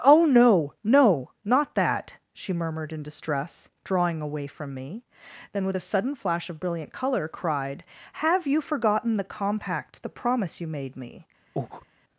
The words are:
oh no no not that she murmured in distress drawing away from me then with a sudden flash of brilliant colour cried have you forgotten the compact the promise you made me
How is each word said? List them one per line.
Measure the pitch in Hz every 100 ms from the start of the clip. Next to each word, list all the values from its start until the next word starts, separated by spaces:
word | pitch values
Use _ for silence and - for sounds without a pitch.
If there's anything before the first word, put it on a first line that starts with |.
oh | 262 311
no | 330 247 247 185 147 _
no | 208 277 254 147 131 _
not | 196 254 -
that | - 160 117 - - _
she | - -
murmured | 170 165 160 156
in | 156
distress | 147 - - 139 156 - - _
drawing | - 185 175 160
away | 151 147 143
from | - 143
me | 131 135 214 _ _ - - -
then | 202
with | 190
a | 185
sudden | - 190 233
flash | 285 185 170 -
of | 156
brilliant | 180 170 156
colour | - 262 240 156
cried | - 170 147 135 139 - - -
have | - 311 370 294
you | 294
forgotten | - 285 214 208 233 214
the |
compact | 190 - 202 214 - 160 - -
the | -
promise | - 240 254 180 -
you | 160
made | 151 135
me | - 123 - - _ _ - 123 - _ _ _